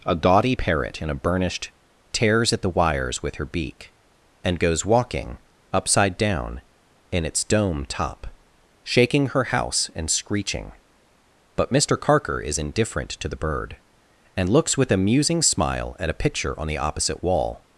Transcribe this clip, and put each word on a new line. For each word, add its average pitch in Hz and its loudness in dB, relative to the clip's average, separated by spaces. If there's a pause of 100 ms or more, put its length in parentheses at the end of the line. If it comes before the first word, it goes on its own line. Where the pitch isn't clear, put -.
A 92 0
gaudy 98 4
parrot 73 -2
in 78 -4
a 71 -2
burnished 87 -2 (420)
tears 113 2
at 113 -4
the 98 0
wires 78 0
with 71 -6
her 71 -6
beak, - -6 (520)
and 90 0
goes 82 2
walking, 76 0 (340)
upside 95 2
down, 65 -2 (500)
in 85 0
its - -4
dome 95 0
top, - -6 (540)
shaking 131 2
her 127 0
house - -2
and 80 -4
screeching; 58 -4 (840)
but - 0
Mister 135 2
Carker 76 0
is 67 -4
indifferent 73 -4
to - -10
the 73 -6
bird, 69 -6 (560)
and 90 0
looks 147 4
with 131 2
a 98 4
musing 139 2
smile 64 0
at 82 -2
a - -6
picture - -2
on 78 -4
the 76 -2
opposite 73 -2
wall. 71 -2 (120)